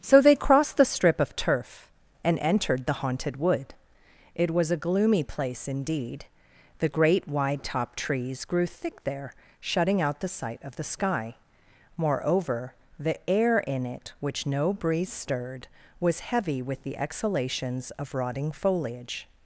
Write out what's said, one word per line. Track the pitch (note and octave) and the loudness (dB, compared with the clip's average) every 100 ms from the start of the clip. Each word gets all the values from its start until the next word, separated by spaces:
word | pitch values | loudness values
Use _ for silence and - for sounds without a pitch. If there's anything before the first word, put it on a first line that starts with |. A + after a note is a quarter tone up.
So | - C#4 | 8 10
they | C#4 | 10
crossed | C#4+ - C#4 D4 - | 6 8 6 6 4
the | |
strip | C4+ - E3+ - | 4 6 4 4
of | D3 | -2
turf, | - - C3 - - - _ _ _ | -2 0 0 -2 -20 -20 _ _ _
and | E3 E3 | -2 0
entered | D#3 G#3 - C3 B2+ | 2 0 0 -2 -2
the | C3+ | -4
haunted | C3+ B2+ D3 C3 | -4 -2 -4 -2
wood. | E3+ C3 C3+ - _ _ - - - | 0 0 -4 -18 _ _ -20 -20 -16
It | - E3+ | -4 0
was | E3+ D#3+ | 0 0
a | E3 | -2
gloomy | E3 F#3 A3 G3+ | 0 2 4 2
place | C#3 - C3 B2+ - | 0 -4 -6 -6 -6
indeed; | C3+ C3+ D#3+ A#2+ C#3+ - _ _ - - - | -6 -2 -4 -4 -10 -14 _ _ -20 -20 -4
the | D#3+ | -2
great | A#2+ D3+ F#3+ - | 2 4 4 0
wide | C#3+ C#3 C#3+ | -2 -2 -2
topped | - C3 A#2+ - | -4 -4 -4 -6
trees | - C3+ B2+ C3 | -4 -4 -4 -8
grew | - F3 | -4 -2
thick | F3 - E4+ - | -2 -4 -10 -6
there | - C#3 C#3 - - _ | -8 -6 -10 -16 -20 _
shutting | - F#3+ E3+ G3+ | -4 0 2 2
out | D3 D3 | 0 -2
the | F#3 | -6
sight | - A#2+ A#2+ | -6 -8 -8
of | C#3 | -12
the | - | -10
sky; | D3+ - G3 D3+ A2+ - _ _ _ - _ - | -8 -4 -2 -2 -4 -12 _ _ _ -20 _ -2
moreover, | D#3 C3+ - F#3 D#3+ A#2 B2+ - _ - | 0 0 2 0 0 -4 -6 -14 _ -6
the | D3+ - - | -4 -4 0
air | G3 A#3 A3+ | 2 4 2
in | - C3+ | 0 -4
it | B2 B2 - - | -4 -8 -14 -6
which | C#3+ - C#3+ | -6 -4 -2
no | C#3 D#3+ | 0 0
breeze | G3+ E3 E3 F3+ | 0 -2 -2 -2
stirred, | - - B2+ B2 C3 - - - - | -8 -4 -4 -4 -12 -16 -20 -20 -2
was | F3 E3 - | 0 0 -2
heavy | A#3+ F3+ C3+ | -2 0 -4
with | B2+ C3 | -4 -6
the | C3+ C#3 | -6 -6
exhalations | C#3+ - G#3+ F3 B2+ - B2+ B2+ - | -6 -4 -2 0 -2 -4 -4 -4 -6
of | - C#3+ | -10 -6
rotting | C3+ B2 B2 D3+ | -4 -4 -4 -6
foliage. | - G3 F#3 B2+ B2 A#2+ - - _ | 0 0 0 -2 -6 -10 -12 -12 _